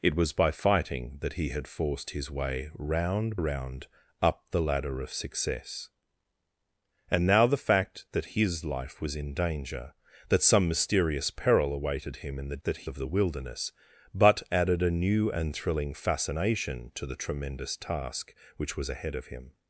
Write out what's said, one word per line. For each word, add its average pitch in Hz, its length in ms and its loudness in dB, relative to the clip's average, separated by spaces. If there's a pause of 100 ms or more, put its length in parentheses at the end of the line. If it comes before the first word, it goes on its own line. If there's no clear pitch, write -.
It 80 140 2
was 80 180 2
by 82 180 4
fighting 69 680 0
that 71 120 -4
he 76 160 -2
had 69 180 -6
forced - 440 -4
his 73 200 -6
way 67 420 -4
round 90 640 -2
round 67 520 -4 (340)
up - 300 2
the 87 100 2
ladder 69 400 0
of 67 100 -8
success. - 800 -6 (1200)
And 90 160 4
now 107 200 6
the 135 100 2
fact - 540 0
that - 260 -4
his 87 260 0
life 67 380 -6
was 73 140 -4
in 71 180 -6
danger, 71 600 -4 (360)
that 92 140 4
some 98 240 6
mysterious 82 640 2
peril 78 420 2
awaited 71 440 -4
him 67 200 -8
in 69 100 -6
the 73 160 -6
that - 260 -4
of 67 80 -8
the 67 100 -4
wilderness, 71 680 -2 (420)
but 101 360 8
added 87 320 4
a 87 80 4
new 101 400 2
and 80 240 -2
thrilling 73 400 -2
fascination 76 1000 -2
to - 120 -8
the 65 100 -6
tremendous 69 600 -6
task - 580 -8 (220)
which - 220 -6
was 67 100 -4
ahead 69 260 -6
of 64 120 -8
him. 64 300 -14 (140)